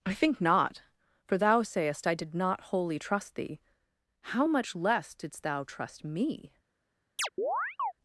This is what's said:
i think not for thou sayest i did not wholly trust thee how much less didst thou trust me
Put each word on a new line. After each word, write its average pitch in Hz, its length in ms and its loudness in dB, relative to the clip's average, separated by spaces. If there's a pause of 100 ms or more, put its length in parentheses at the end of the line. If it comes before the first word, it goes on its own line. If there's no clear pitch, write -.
i 185 80 0
think 311 280 2
not 170 400 4 (460)
for 196 100 2
thou 214 260 6
sayest 156 440 -2
i 170 80 2
did 160 180 -8
not 185 280 0
wholly 175 380 -2
trust - 360 -4
thee - 240 -8 (640)
how 254 260 0
much 294 280 0
less 185 400 0
didst - 280 -12
thou 143 220 -4
trust - 400 -10
me 170 500 -4 (1500)